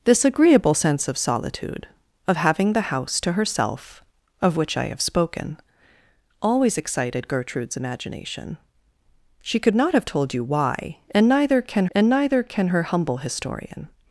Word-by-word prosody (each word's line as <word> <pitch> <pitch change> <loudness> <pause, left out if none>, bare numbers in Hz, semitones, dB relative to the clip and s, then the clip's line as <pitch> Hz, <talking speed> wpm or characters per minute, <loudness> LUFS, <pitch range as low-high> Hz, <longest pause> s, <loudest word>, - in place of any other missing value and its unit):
This 245 +3 +5
agreeable 275 - +6
sense 145 -2 +1
of 135 - -4
solitude, - - -4 0.4
of 190 - +3
having 175 +5 +2
the 225 -3 -1
house 130 -2 -2
to 175 - -1
herself, 215 +2 -3 0.4
of 180 -3 +2
which 155 -1 -1
I - - -2
have - - -6
spoken, 160 -2 -2 0.8
always 240 +2 +2
excited 125 -5 -4
Gertrude's 125 -3 -5
imagination; 125 -1 -9 0.8
she 230 - -2
could 225 -1 +3
not 280 +9 +2
have 270 - +3
told 140 -4 -3
you 125 -1 -3
why, 150 +4 -2
and 210 +3 +5
neither 275 -1 +4
can 215 -5 -1
and 210 +3 +4
neither 270 -1 +2
can 205 -5 -2
her 175 -1 +1
humble 170 -7 -2
historian. 130 -2 -8
180 Hz, 155 wpm, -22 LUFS, 145-235 Hz, 0.8 s, agreeable